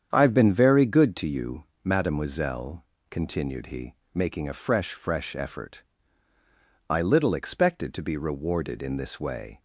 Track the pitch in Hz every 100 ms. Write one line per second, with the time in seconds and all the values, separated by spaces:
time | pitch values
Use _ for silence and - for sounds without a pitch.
0 | _ - 143 110 107 95 131 139 127 143
1 | 143 90 80 69 60 65 - _ 92 95
2 | 85 76 76 73 71 62 65 85 _ _
3 | _ - 82 90 69 65 - 64 62 _
4 | _ 87 87 - 73 69 - 113 90 -
5 | - 80 - 67 69 - 50 - _ _
6 | _ _ _ _ _ _ _ _ _ 80
7 | 87 151 143 78 - - 175 - 71 -
8 | 80 76 78 71 78 87 71 58 67 67
9 | 65 - 73 60 53 -